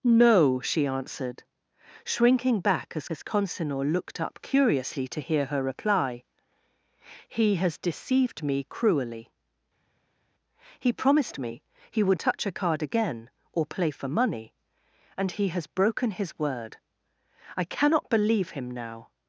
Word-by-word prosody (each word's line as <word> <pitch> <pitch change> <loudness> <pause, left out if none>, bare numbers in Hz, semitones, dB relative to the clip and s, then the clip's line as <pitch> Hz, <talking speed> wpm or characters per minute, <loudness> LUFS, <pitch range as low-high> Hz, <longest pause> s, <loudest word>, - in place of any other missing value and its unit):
"No," 225 - +7
she 145 +1 +1
answered, 135 -1 -5 0.6
shrinking 240 -1 +3
back 190 -1 0
as 155 - -5
as 165 - -6
Consinor 165 -9 -2
looked 170 +5 -2
up - - -4
curiously 140 - +1
to 140 +5 -5
hear 150 -3 0
her 140 0 -1
reply. 135 - 0 1.0
"He 215 -4 +2
has 175 -3 0
deceived 250 - -1
me 140 -1 -1
cruelly. 130 - 0 1.5
He 245 -2 +2
promised 275 - +2
me 120 -2 -6 0.3
he 215 -2 +2
would 190 -4 +3
touch 200 - 0
a - - -2
card 165 -3 -1
again, 150 - -2 0.2
or 160 -3 0
play 165 -1 -1
for 140 -1 -7
money, 135 - -1 0.6
and 190 -1 -1
he 200 -2 0
has 175 -2 -4
broken 220 +4 +1
his 190 -3 -6
word. 130 -7 -4 0.8
I 180 - 0
cannot 295 - +2
believe 215 -4 +2
him 125 -5 -7
now." 115 -2 -9
170 Hz, 135 wpm, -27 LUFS, 135-215 Hz, 1.5 s, No